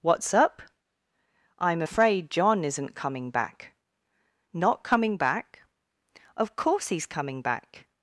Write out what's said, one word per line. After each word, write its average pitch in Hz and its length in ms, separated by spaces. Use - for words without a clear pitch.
"What's - 320
up?" 240 300
"I'm 170 240
afraid 196 500
John 196 320
isn't 143 320
coming 131 360
back." - 420
"Not 180 320
coming 226 320
back? 143 460
Of 220 180
course - 320
he's 165 180
coming 139 360
back." - 480